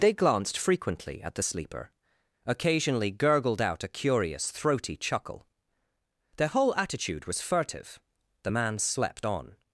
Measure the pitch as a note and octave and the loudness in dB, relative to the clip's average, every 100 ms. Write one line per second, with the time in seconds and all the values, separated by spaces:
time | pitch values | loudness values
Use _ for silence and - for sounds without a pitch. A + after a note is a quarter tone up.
0 | G#3 G#3 E3+ G#2+ G2 - - F3+ - E2+ | 4 6 4 4 0 -2 0 2 0 -4
1 | - C#2+ E2+ - - F2+ D2 A#1 - _ | -6 -8 -8 -4 -4 -4 -6 -10 -12 _
2 | _ _ _ _ - B2 E3+ D#3+ D3+ B2 | _ _ _ _ -4 0 2 2 2 2
3 | G#2 G2 D3 D3 B2+ A2 G#2+ E2 F#2+ - | 0 2 4 4 2 0 0 -2 -8 -2
4 | C#3 B2 F2 C#2 - - D3+ C3 - D#2 | 2 2 2 -2 -8 -2 0 0 -2 -6
5 | - A#2+ - - _ _ _ _ _ _ | -4 -4 -6 -14 _ _ _ _ _ _
6 | _ _ _ - D3+ C4+ C4+ - F#3+ C3+ | _ _ _ -2 2 4 4 2 -2 -4
7 | - D2+ - - - F3 D3+ - - - | -4 -6 -6 -6 0 0 0 -8 -14 -20
8 | _ _ _ _ - A2+ A2+ G#2+ - - | _ _ _ _ -2 0 0 0 -2 0
9 | A#2 - A2 F#2 B1+ - _ | -2 -2 -2 -2 -6 -20 _